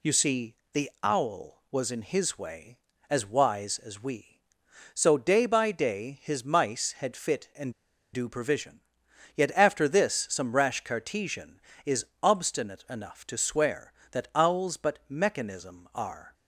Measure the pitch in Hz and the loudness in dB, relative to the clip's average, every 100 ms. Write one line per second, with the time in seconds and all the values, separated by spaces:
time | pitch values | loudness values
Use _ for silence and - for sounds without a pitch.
0 | 156 139 147 131 113 _ _ 147 143 _ | 2 2 2 0 -6 _ _ -4 -4 _
1 | 202 208 127 92 73 _ _ 135 123 120 | 0 2 0 -6 -14 _ _ -4 -2 -6
2 | 107 185 180 - 85 82 78 120 _ _ | -4 -2 -2 -6 -12 -12 -18 -20 _ _
3 | _ 143 101 123 131 104 101 - 113 101 | _ -2 0 4 4 2 -6 -8 -8 -8
4 | 131 113 - _ _ _ _ - - - | -8 -8 -12 _ _ _ _ -20 -14 2
5 | 175 147 143 208 240 220 220 170 135 101 | 4 6 6 4 4 2 2 0 -2 0
6 | 120 143 - 139 123 170 117 117 - - | -8 -10 -6 -6 2 2 2 -2 -6 -6
7 | 131 - - 143 - - 135 - _ _ | -8 -6 -4 -4 -4 -10 -10 -10 _ _
8 | _ 123 120 123 120 143 - - _ _ | _ -6 -6 -6 -2 -2 -2 -18 _ _
9 | _ _ - - 143 180 202 - 147 185 | _ _ -12 0 2 6 4 6 2 4
10 | 123 - - - 127 127 139 - - 117 | 2 0 -4 -4 0 2 0 -2 -4 -6
11 | - 208 185 - 78 - - - - 127 | -4 -6 -6 -8 -12 -20 -20 -10 -2 -2
12 | - _ 180 202 165 - 107 95 - 123 | -2 _ 4 4 0 -4 -8 -10 -12 -12
13 | 101 - - 120 - 151 151 - - _ | -12 -16 -10 -4 -2 2 0 0 -12 _
14 | _ 127 - 147 165 180 185 156 151 - | _ -6 -2 2 4 2 -4 -2 -4 -4
15 | _ 139 208 151 107 92 90 90 87 - | _ -2 -2 -2 -8 -10 -16 -20 -12 -8
16 | 101 76 - _ | -6 -8 -18 _